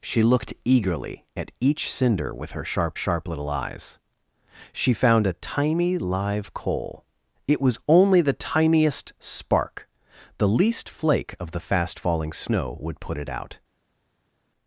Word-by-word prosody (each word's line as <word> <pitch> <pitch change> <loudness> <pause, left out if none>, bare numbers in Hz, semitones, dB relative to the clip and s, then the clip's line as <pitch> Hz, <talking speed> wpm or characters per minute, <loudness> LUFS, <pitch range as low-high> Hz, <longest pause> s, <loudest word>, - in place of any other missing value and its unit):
She 115 -3 +1
looked 120 0 +2
eagerly 105 - 0
at - - -7
each 140 +4 +1
cinder 115 - +1
with - - -9
her - - -7
sharp - - -2
sharp 85 +1 -2
little 75 -3 -5
eyes. 70 -3 -5 0.7
She 125 - +2
found 115 -3 +4
a 95 - 0
tiny 165 - 0
live 100 - -3
coal. - - -5 0.4
It 150 -1 +3
was 130 -4 +2
only 185 +3 +7
the 145 -5 +2
tiniest 155 -1 +2
spark! - - -1 0.5
The 105 - +3
least 190 - +2
flake 155 -3 0
of 85 -2 -8
the 85 - -5
fast 85 -2 0
falling 80 -3 -2
snow 65 -4 -2
would 80 +1 -7
put - - -7
it 75 -1 -7
out! 65 -1 -8
110 Hz, 145 wpm, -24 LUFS, -, 0.7 s, only